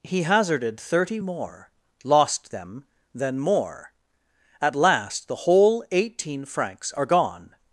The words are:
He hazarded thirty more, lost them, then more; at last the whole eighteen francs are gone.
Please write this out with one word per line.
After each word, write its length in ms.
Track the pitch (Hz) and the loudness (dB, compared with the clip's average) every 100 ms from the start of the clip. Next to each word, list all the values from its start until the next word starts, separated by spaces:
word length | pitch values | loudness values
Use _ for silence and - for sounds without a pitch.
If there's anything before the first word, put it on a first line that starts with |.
He 200 | - 185 | -4 -4
hazarded 560 | 160 202 185 147 117 110 | 2 2 2 0 -2 -8
thirty 400 | - 170 180 220 | -2 -2 0 -6
more, 540 | 190 175 95 87 - _ _ _ | -8 -8 -10 -12 -20 _ _ _
lost 460 | 127 147 143 - _ | 4 4 4 -2 _
them, 360 | 104 90 113 _ _ _ | -14 -12 -18 _ _ _
then 240 | 120 135 131 | -6 -6 -2
more; 540 | 147 196 92 78 78 _ _ _ _ _ _ _ | 0 0 0 -10 -18 _ _ _ _ _ _ _
at 140 | 147 | -2
last 520 | 143 180 135 101 - - | 4 4 2 -2 -12 -10
the 160 | 123 | -4
whole 420 | - 185 208 226 - | 4 6 6 4 -2
eighteen 540 | 180 226 - 156 139 | -2 -2 -6 -8 -8
francs 480 | 135 - 107 92 - | -6 -4 -4 -6 -10
are 120 | - | -6
gone. 500 | 139 175 120 85 87 _ _ | 2 2 2 -6 -20 _ _